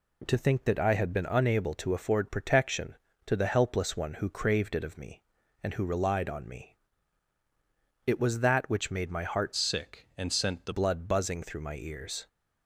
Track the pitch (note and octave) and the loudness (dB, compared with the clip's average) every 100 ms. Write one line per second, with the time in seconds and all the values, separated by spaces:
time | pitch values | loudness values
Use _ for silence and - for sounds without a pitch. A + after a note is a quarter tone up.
0 | _ _ - B2 - C3 - G2+ G2+ G#2 | _ _ 0 2 2 2 2 2 4 4
1 | F#2 G2 E2+ A#2+ B2+ A2+ F2 D#2 F#2 F2+ | 2 0 2 2 4 2 0 -4 -2 -2
2 | - G#2+ G2+ G#2 - C3+ - - - - | 2 2 2 -4 4 4 4 -6 -6 -14
3 | _ _ - G2 G2 B2 B2 G#2 F2+ - | _ _ -4 0 2 4 4 2 -2 -4
4 | D#2 D#2 G2 - G#2+ G#2+ G2+ D#2+ D#2 - | -6 -4 -6 -2 2 2 0 -4 -6 -10
5 | B1 - _ _ _ _ G#2 G2+ F#2 F2 | -16 -16 _ _ _ _ -6 -2 0 2
6 | F#2 G2 E2+ D2 A#1 B1+ - _ _ _ | 2 2 -2 -6 -10 -14 -16 _ _ _
7 | _ _ _ _ _ _ _ _ _ _ | _ _ _ _ _ _ _ _ _ _
8 | - A2+ B2 A#2 B2 B2+ - G#2+ - F#2 | 0 2 0 2 2 2 0 -2 0 -4
9 | F2 F2 E2+ G2 G2+ - - D#2+ D2+ - | -2 -4 -2 -2 -2 -2 -2 -2 -6 -18
10 | _ - F2+ - G2 F2+ - F#2 F#2+ E2+ | _ -6 -2 0 -2 -2 -6 0 0 0
11 | E2+ G2 F#2+ F2 D#2+ D#2 D2+ D2 D#2+ D2 | 0 0 0 -6 -8 -8 -8 -8 -8 -10
12 | D2+ - - _ _ _ | -10 -10 -12 _ _ _